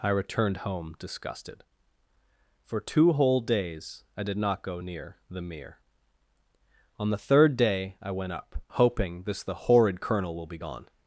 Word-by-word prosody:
I 100 - +1
returned 100 0 0
home 85 -4 -7
disgusted. - - -10 1.0
For - - -4
two 165 +2 +5
whole 130 -3 +4
days 95 -9 -3
I 105 - -4
did 100 0 -4
not 100 -2 -1
go 90 -2 -7
near 90 -2 -10
The 90 0 -8
Mere. 80 -7 -12 1.2
On 105 0 -1
the 105 - 0
third 140 +5 +6
day 95 -6 +1
I 100 -2 -6
went 95 -1 -5
up, 85 - -10
hoping 100 -8 +1
this 100 -1 -5
the - - -6
horrid 110 -7 +5
Colonel 95 -7 -2
will 85 -1 -9
be 85 +1 -11
gone. - - -10
100 Hz, 165 wpm, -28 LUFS, 90-115 Hz, 1.2 s, third